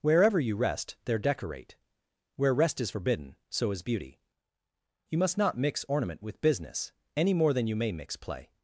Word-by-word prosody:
Wherever 180 +6 +6
you 115 -8 0
rest, 120 +5 -1
there 115 -3 +1
decorate; 140 +5 -3 0.6
where 135 -1 +3
rest 150 -2 +3
is 115 - -1
forbidden, 80 -9 -2
so - - 0
is 95 -3 -4
beauty. 95 - -5 0.9
You 160 - -1
must 185 +2 +2
not 205 - +3
mix 140 +3 0
ornament 140 -5 -1
with 110 0 -10
business, 150 - +1 0.2
any 170 +6 +4
more 160 -4 +4
than 125 -3 +1
you 110 -1 -1
may 110 -2 0
mix 75 -4 -7
play. - - -10
130 Hz, 180 wpm, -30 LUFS, 110-155 Hz, 0.9 s, Wherever